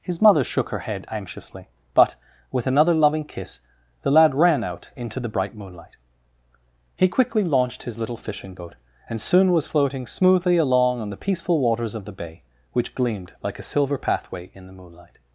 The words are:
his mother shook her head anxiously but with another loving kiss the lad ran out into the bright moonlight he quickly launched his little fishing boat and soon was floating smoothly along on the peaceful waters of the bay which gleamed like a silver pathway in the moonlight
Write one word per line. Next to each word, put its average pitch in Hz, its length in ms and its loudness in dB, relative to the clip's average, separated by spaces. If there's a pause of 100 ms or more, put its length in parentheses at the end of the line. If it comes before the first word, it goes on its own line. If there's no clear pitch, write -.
his 170 200 -4
mother 190 220 6
shook - 260 -2
her 104 100 -4
head 98 320 -6
anxiously 98 560 -10 (260)
but - 220 6 (360)
with 127 160 -2
another 151 280 4
loving 151 300 4
kiss - 360 -8 (420)
the 139 80 2
lad 151 220 6
ran 143 300 2
out 90 320 -8
into 120 240 -8
the 120 100 -4
bright 104 260 -2
moonlight 90 420 -14 (960)
he 185 140 2
quickly 233 340 0
launched 131 400 0
his 110 160 -8
little 113 180 -4
fishing 98 380 -8
boat 87 200 -12 (340)
and 113 120 -4
soon 185 320 4
was 165 140 0
floating 135 420 0
smoothly 185 500 2
along 127 420 2
on 104 120 -4
the 98 60 -8
peaceful 175 420 -2
waters 117 360 0
of 101 100 -8
the 107 60 -8
bay 82 320 -10 (300)
which - 220 -2
gleamed 110 460 -2
like 101 180 -4
a - 100 -4
silver 143 280 0
pathway 95 560 -4
in 95 140 -14
the 95 60 -14
moonlight 87 460 -18 (160)